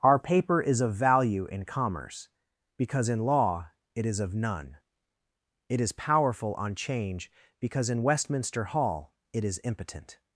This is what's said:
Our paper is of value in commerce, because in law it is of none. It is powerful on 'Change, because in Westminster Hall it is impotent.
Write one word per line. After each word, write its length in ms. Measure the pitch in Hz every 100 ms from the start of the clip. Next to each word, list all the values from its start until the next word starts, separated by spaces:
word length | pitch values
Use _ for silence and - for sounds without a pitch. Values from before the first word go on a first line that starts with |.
Our 140 | 131 139
paper 420 | - 180 180 170
is 200 | - 120
of 140 | 120
value 500 | 101 131 131 123 98
in 200 | 92 98
commerce, 640 | 95 139 120 82 62 - - _ _ _ _
because 320 | - 127 139 113
in 120 | 113
law 500 | 117 143 104 87 82 _ _
it 120 | -
is 140 | 113 101
of 140 | 98
none. 440 | 107 113 90 69 71 _ _ _ _ _ _ _ _ _
It 100 | 123
is 120 | 117
powerful 640 | - - 156 139 113 107
on 180 | - 104
'Change, 580 | 98 - 127 101 90 - _ _ _
because 300 | 120 135 117
in 120 | 120
Westminster 640 | 123 151 - 139 120 120
Hall 480 | 101 156 123 80 76 _ _
it 120 | 117
is 180 | 104 90
impotent. 540 | 120 107 92 76 - - _